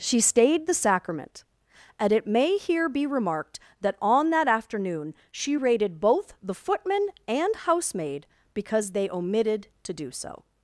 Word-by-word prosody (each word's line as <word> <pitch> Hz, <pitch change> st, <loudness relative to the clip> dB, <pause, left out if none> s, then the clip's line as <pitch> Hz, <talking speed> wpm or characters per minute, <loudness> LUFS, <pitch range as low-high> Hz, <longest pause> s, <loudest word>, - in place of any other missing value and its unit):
She 245 Hz, -, +2 dB
stayed 245 Hz, +9 st, +5 dB
the 360 Hz, -, +1 dB
sacrament, 180 Hz, -, -1 dB, 0.6 s
and 210 Hz, -1 st, +2 dB
it 220 Hz, 0 st, +3 dB
may 260 Hz, -, +3 dB
here 335 Hz, -4 st, 0 dB
be 285 Hz, -1 st, -1 dB
remarked 210 Hz, -, -3 dB, 0.2 s
that 200 Hz, -1 st, -1 dB
on 265 Hz, +10 st, +4 dB
that 320 Hz, -2 st, +3 dB
afternoon 195 Hz, -9 st, -1 dB, 0.2 s
she 285 Hz, +1 st, -3 dB
rated 230 Hz, -, +1 dB
both 240 Hz, -, +2 dB
the 195 Hz, 0 st, -6 dB
footman 400 Hz, -, -1 dB, 0.2 s
and 325 Hz, -, 0 dB
housemaid 190 Hz, -, -2 dB, 0.3 s
because 210 Hz, -1 st, -2 dB
they 195 Hz, -1 st, -2 dB
omitted 210 Hz, +4 st, -1 dB, 0.2 s
to 185 Hz, -, -7 dB
do 150 Hz, -6 st, -10 dB
so. -, -, -11 dB
220 Hz, 150 wpm, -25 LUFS, 195-295 Hz, 0.6 s, stayed